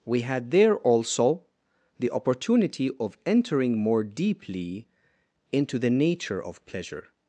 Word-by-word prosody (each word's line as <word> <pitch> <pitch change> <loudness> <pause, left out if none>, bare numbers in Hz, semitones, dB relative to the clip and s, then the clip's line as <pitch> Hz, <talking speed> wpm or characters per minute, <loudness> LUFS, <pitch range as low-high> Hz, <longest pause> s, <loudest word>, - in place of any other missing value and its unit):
We 120 +1 -1
had 125 -1 -5
there 210 +3 +6
also 120 +6 +2 0.5
the 120 -1 -2
opportunity 135 - 0
of 110 -4 -5
entering 145 - +2
more 110 0 +1
deeply 100 - -5 0.7
into 135 -1 0
the 120 -1 0
nature 160 +7 0
of - - -12
pleasure. - - -11
125 Hz, 125 wpm, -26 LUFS, 115-165 Hz, 0.7 s, there